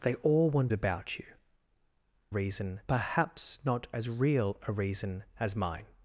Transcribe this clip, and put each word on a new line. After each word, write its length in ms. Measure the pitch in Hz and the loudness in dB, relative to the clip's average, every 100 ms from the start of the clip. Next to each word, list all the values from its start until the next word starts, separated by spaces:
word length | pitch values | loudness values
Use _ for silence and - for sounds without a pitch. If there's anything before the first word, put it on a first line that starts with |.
They 140 | - | 0
all 340 | 156 156 156 165 | 2 4 6 6
want 220 | 147 127 | 4 4
about 480 | 107 101 87 - - | 2 0 -2 -6 -10
you, 60 | - - _ _ _ _ _ _ _ _ _ | -12 -20 _ _ _ _ _ _ _ _ _
reason 500 | 101 98 98 98 92 - | -2 -2 -2 -6 -6 -2
perhaps 720 | 123 101 - 165 - - - | -2 0 -2 -2 -4 -6 -4
not 220 | 139 123 - | -2 -2 -4
as 160 | 117 117 | -6 -4
real 460 | 117 139 139 101 - - | 0 2 4 2 -2 -4
a 60 | |
reason 500 | 104 98 98 98 92 - - | -2 -2 -2 -4 -6 -10 -4
as 140 | 110 | -4
mine. 320 | 104 90 82 - - | -2 -4 -4 -12 -20